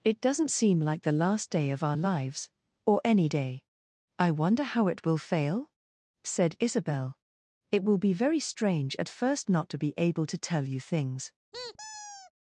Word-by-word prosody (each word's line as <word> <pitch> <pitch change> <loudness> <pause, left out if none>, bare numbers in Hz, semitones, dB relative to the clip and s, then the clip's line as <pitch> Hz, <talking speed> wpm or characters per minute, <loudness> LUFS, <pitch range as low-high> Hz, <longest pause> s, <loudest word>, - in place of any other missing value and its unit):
It 220 0 +2
doesn't 280 +4 +1
seem 205 -9 +4
like 155 +2 -1
the 155 - +1
last 180 +8 +1
day 155 -7 +1
of 140 +2 -4
our 150 -1 +1
lives. 155 -5 -2 0.4
Or 210 -2 +5
any 205 -9 +5
day." 135 -3 -3 0.5
"I 180 -1 +4
wonder 165 - +2
how 235 -7 +1
it 170 - -4
will 160 -1 +2
fail?" 180 - -2 0.5
said 170 -5 0
Isabel. 150 - -1 0.6
"It 205 -2 +3
will 205 0 +3
be 195 +1 +3
very 280 - +2
strange 170 - -1
at - - -4
first 265 -2 -1
not 165 -2 +2
to 150 - -6
be 145 0 -2
able 170 -1 +1
to 180 +5 -6
tell 155 -5 -2
you 135 -1 -5
things." 130 -3 -4
170 Hz, 170 wpm, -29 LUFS, 150-210 Hz, 0.6 s, Or